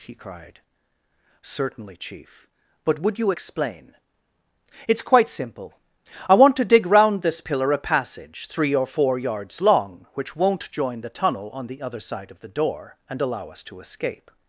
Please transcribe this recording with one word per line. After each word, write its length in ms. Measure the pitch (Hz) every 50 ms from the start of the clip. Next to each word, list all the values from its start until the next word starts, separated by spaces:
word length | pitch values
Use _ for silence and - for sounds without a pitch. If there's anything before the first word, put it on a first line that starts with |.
he 140 | - - 117
cried. 460 | _ - 104 90 85 82 - _ - _ _ _ _ _ _ _ _ _ _ _ _ _ _ _ _
"Certainly, 560 | - - - - 139 127 - - 107 101 90
chief, 500 | _ - - 101 80 69 - - - - _ _ _ _ _ _ _ _
but 140 | 160 147 143
would 200 | 160 214 202 226
you 120 | 226 202
explain...?" 680 | 180 - - - _ 165 147 120 92 78 - - _ _ _ _ _ _ _ _ _ _ _ _ _ _ _ _ - - -
"It's 160 | - 226 -
quite 260 | - - 262 247 226 -
simple. 460 | - - 135 117 - - 98 87 _ _ _ _ _ _ _ - - - - -
I 60 | 190
want 200 | 208 262 277 269
to 80 | - 247
dig 220 | 190 233 233 180
round 360 | 175 196 208 214 214 208 190
this 180 | 165 170 160 -
pillar 340 | - - 151 131 131 139
a 60 | 147 139
passage, 680 | - - 165 143 123 - - - 73 76 82 - -
three 280 | - - - 156 143 139
or 120 | 135 131
four 320 | - - 156 143 131 127 127
yards 420 | 123 127 110 104 104 92 - -
long, 460 | 180 208 196 135 101 101 90 - - _ _
which 220 | - 135 - -
won't 340 | 151 180 196 196 180 - -
join 300 | - 151 139 127 123 117
the 80 | 110 -
tunnel 420 | _ - 190 180 131 98 101 107
on 160 | - 135 127
the 140 | 113 131 143
other 200 | 139 123 113 110
side 300 | - - - 98 98 -
of 100 | 92 _
the 80 | - 104
door 480 | 104 147 156 139 80 76 95 - - _ _ _
and 120 | 135 131
allow 280 | 147 127 120 104 90 73
us 140 | - - -
to 160 | - 98 92
escape." 500 | - - - - - 131 95 _ _ _ _ _ _